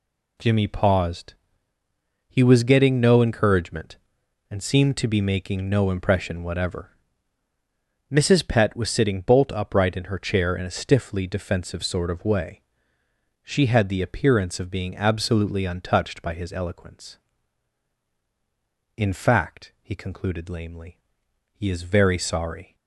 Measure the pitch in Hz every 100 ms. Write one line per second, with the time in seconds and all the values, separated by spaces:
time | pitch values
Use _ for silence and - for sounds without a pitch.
0 | _ _ _ _ 117 110 104 - 104 95
1 | 87 85 - _ _ _ _ _ _ _
2 | _ _ _ - 123 127 120 135 135 127
3 | 120 120 117 - 104 95 85 82 - -
4 | _ _ _ _ _ 104 - 139 139 131
5 | 117 107 98 98 - 98 95 101 98 92
6 | - 90 - 85 87 85 90 - - _
7 | _ _ _ _ _ _ _ _ _ _
8 | _ 143 - 185 - 117 107 120 110 -
9 | 104 95 90 127 139 107 101 101 92 92
10 | 87 92 - 98 90 90 90 - - 131
11 | - 101 92 98 - 95 - 90 - 92
12 | 87 85 107 101 82 - _ _ _ _
13 | _ _ _ _ - - 135 120 98 95
14 | 90 - 143 117 92 - 90 92 92 90
15 | 107 110 - 110 104 98 92 87 - 98
16 | - - 85 85 87 92 87 - - -
17 | - - _ _ _ _ _ _ _ _
18 | _ _ _ _ _ _ _ _ _ -
19 | 101 92 - 117 78 - - _ _ 101
20 | 98 90 98 87 85 85 82 82 82 _
21 | _ _ _ _ _ _ 101 87 87 104
22 | 95 90 - 87 82 82 - _